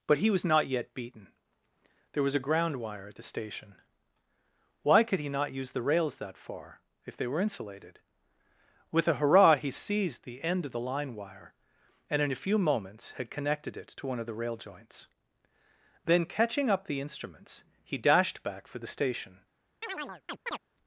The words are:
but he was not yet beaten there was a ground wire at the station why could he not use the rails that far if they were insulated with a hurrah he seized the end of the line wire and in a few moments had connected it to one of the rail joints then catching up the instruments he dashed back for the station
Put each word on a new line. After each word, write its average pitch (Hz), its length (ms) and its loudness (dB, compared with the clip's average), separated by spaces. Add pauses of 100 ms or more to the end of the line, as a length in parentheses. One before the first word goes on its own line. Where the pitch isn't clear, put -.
but 147 120 6
he 202 100 4
was 196 160 2
not 156 220 4
yet 123 260 -2
beaten 117 340 -10 (840)
there 147 100 2
was 139 120 2
a 143 40 4
ground 156 380 0
wire 104 300 -8
at 107 100 -14
the 113 60 -10
station 104 540 -8 (1040)
why 180 220 8
could 175 160 0
he 147 100 -4
not 139 240 -2
use 135 180 -6
the 123 100 -2
rails 151 360 2
that 98 200 -10
far 85 420 -12 (260)
if - 100 -10
they 123 120 -4
were 147 140 0
insulated 101 580 -6 (920)
with 165 160 2
a 147 80 2
hurrah 156 400 8
he 135 140 -4
seized 202 540 -2
the 127 180 -10
end 170 240 -2
of 127 60 -6
the 123 80 -2
line 131 340 -4
wire 98 400 -14 (560)
and 147 120 2
in 143 100 2
a - 120 -4
few 208 140 2
moments 113 600 0
had 123 120 -6
connected 143 480 -4
it 92 100 -10
to - 180 -10
one 127 140 -4
of 113 60 -4
the 110 80 -6
rail 117 220 -2
joints 107 520 -12 (960)
then 170 200 4
catching 233 440 0
up 190 180 0
the 139 140 -4
instruments - 640 -10 (180)
he - 140 -6
dashed 147 440 4
back 98 260 -6
for - 100 -12
the 113 100 -8
station 117 520 -4 (1500)